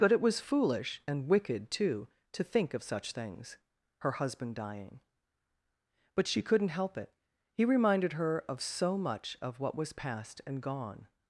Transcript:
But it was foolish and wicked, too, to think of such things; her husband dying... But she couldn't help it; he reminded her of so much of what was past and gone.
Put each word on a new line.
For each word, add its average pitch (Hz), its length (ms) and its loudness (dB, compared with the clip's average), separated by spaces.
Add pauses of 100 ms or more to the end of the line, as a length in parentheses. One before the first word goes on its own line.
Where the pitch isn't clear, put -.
But 196 100 8
it 220 100 6
was 220 180 4
foolish 165 680 0
and 143 200 -2
wicked, 143 440 2
too, 127 360 0 (260)
to - 100 -4
think 190 320 0
of 117 80 -6
such - 300 -6
things; 113 440 -10 (440)
her 135 200 -2
husband 123 340 -4
dying... 104 460 -10 (1160)
But 190 120 2
she - 140 0
couldn't 202 340 2
help 190 220 -2
it; 101 160 -10 (400)
he 220 100 2
reminded 214 480 4
her 160 320 0
of 131 160 -6
so 185 380 0
much 143 440 -4
of 123 200 -6
what 139 120 -2
was 151 200 -4
past 113 520 -8
and 135 160 -6
gone. 127 460 -8 (220)